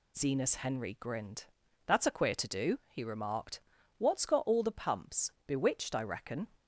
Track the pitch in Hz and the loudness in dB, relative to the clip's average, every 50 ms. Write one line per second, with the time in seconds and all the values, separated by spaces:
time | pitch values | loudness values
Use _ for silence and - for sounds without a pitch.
0 | _ _ _ - 147 139 135 135 127 131 - - - 131 135 131 117 92 120 _ | _ _ _ 0 0 2 2 2 2 0 -2 -2 -2 -4 -2 -2 -4 -6 -6 _
1 | - 120 117 113 107 98 107 - - - _ _ _ _ _ _ _ - 185 233 | -6 -6 -4 -4 -6 -8 -10 -12 -14 -16 _ _ _ _ _ _ _ 2 4 4
2 | - - - - 151 117 - - - 107 - 95 113 160 240 - _ _ _ - | 4 0 2 4 2 2 2 0 -4 -4 -2 0 0 0 0 0 _ _ _ -6
3 | 120 113 107 107 107 104 107 113 - - - - _ _ _ _ _ _ _ _ | -6 -4 -4 -4 -2 0 -2 -2 -2 -6 -12 -14 _ _ _ _ _ _ _ _
4 | 214 285 381 - - - 311 285 - - 226 233 214 226 214 - - 170 117 92 | 2 2 2 2 2 2 2 2 4 4 2 4 2 0 -2 -2 0 0 0 0
5 | - - - - - - _ _ _ - 139 135 160 247 - - - - - 110 | -4 -6 -4 -4 -4 -4 _ _ _ -2 -2 2 2 2 2 2 -6 -4 -2 -2
6 | 113 101 85 - _ - 117 143 214 - - _ _ | -2 -2 -6 -8 _ -8 -6 -6 -6 -8 -10 _ _